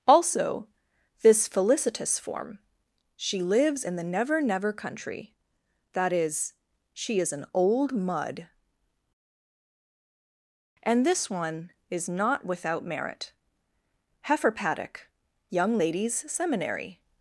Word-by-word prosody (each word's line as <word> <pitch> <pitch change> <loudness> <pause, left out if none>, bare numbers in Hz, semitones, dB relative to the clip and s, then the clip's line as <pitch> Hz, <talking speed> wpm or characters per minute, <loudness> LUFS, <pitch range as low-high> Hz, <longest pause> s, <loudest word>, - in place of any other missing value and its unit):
Also 315 +6 +5 0.5
this 220 0 +8
felicitous 240 +6 +2
form: - - -9 0.6
"She 195 -3 -2
lives 260 +10 +3
in 180 0 -4
the 170 - -6
Never 230 - 0
never 210 -6 0
Country" - - -10 0.6
that 185 -1 0
is, 160 -4 0 0.4
she 225 -7 -1
is 170 -4 0
an 145 -1 -9
old 225 +10 +3
mud. 185 -7 -4 2.3
And 240 +3 +3
this 360 -6 +2
one 165 -2 -5 0.2
is 175 0 -3
not 205 +6 0
without 175 -3 -3
merit: - - -7 0.9
"heifer 295 +1 +2
paddock" - - -5 0.4
young 190 +5 +2
ladies' 220 - 0
seminary. 350 +1 -3
200 Hz, 105 wpm, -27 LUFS, 180-255 Hz, 2.3 s, this